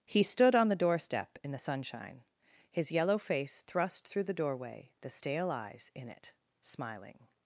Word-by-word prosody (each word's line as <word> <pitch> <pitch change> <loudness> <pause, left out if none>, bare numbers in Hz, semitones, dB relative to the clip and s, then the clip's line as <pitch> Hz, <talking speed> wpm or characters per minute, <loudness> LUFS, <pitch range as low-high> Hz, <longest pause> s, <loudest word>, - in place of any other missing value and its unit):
He 210 - +4
stood 250 +6 +7
on 230 -2 +7
the 200 - +3
doorstep 170 -2 0
in 140 - -8
the 135 - -7
sunshine, 130 -2 -6 0.5
his 165 -4 -2
yellow 170 +5 +3
face 140 -9 -3
thrust 180 +1 -1
through 200 - -2
the 195 0 -3
doorway, 130 -6 -5
the 135 - -10
stale 155 +7 -1
eyes 110 -9 -6
in - - -13
it, - - -17 0.3
smiling. - - -9
165 Hz, 170 wpm, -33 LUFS, 135-195 Hz, 0.5 s, stood